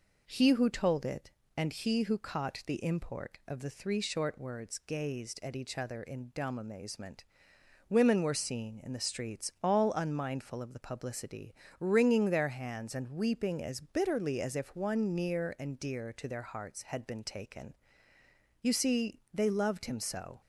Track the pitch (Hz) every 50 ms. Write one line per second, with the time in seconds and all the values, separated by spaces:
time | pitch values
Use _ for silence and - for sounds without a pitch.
0 | _ _ _ _ _ - - - 254 269 269 226 247 233 - - - 180 165 143
1 | 127 131 - - _ - _ _ _ _ _ - 160 156 - - - 226 226 233
2 | 226 196 220 202 - - - 156 139 135 - - - - 143 - - 170 170 170
3 | - - - - - - - - _ - 143 123 135 143 - - - 196 202 214
4 | 202 - - 165 156 151 - - 131 127 120 117 113 - - - _ - 156 151
5 | 151 147 131 123 117 113 - - - 135 123 131 131 - - 139 127 120 123 113
6 | - - 135 127 123 123 _ 156 143 131 127 120 107 110 107 95 98 104 - -
7 | 101 95 - - - _ _ _ - _ - _ _ - - _ _ _ 190 233
8 | 247 240 220 190 170 151 147 - - - 131 117 110 110 110 107 - 127 127 117
9 | - - - - 120 113 107 - - - _ _ - 185 202 214 214 220 - 156
10 | 165 156 147 147 139 131 135 135 - - - 120 123 117 127 120 - - 123 127
11 | - 127 120 - - 110 107 107 104 113 - - - - - _ 175 185 196 226
12 | 240 247 233 220 214 196 175 160 151 143 123 131 127 123 117 113 113 113 - 127
13 | 127 120 139 165 214 233 233 - 208 190 175 156 - 90 131 131 151 - _ 330
14 | 392 381 320 233 180 151 135 120 92 131 120 139 135 - - 175 190 208 220 226
15 | 220 196 175 175 175 175 175 170 170 170 - - 139 143 135 127 - - 127 123
16 | 113 113 110 - - 127 123 120 120 - - 110 104 98 - - - - - 127
17 | 117 - 120 110 104 - - 107 78 _ - - 67 - - _ _ _ _ _
18 | _ _ _ - _ _ _ _ _ _ _ _ - 247 240 - - 262 247 240
19 | 233 214 - _ _ _ - 190 214 214 196 202 202 214 202 175 - - 127 110
20 | - - - 92 90 87 92 - _